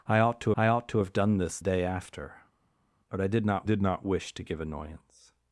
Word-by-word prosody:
I 110 +1 +5
ought 115 +1 +3
to 110 - +2
I 110 +1 +4
ought 120 +1 +2
to 110 - +1
have 95 -2 0
done 100 0 +3
this 85 -3 -3
day 95 -2 0
after, 90 0 -7 0.7
but 95 - -4
I 95 - +2
did 110 +2 +1
not 100 0 0
did 105 0 0
not 95 0 0
wish 95 -3 -2
to - - -10
give 80 - -7
annoyance." 75 0 -12
95 Hz, 230 wpm, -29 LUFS, 90-110 Hz, 0.7 s, I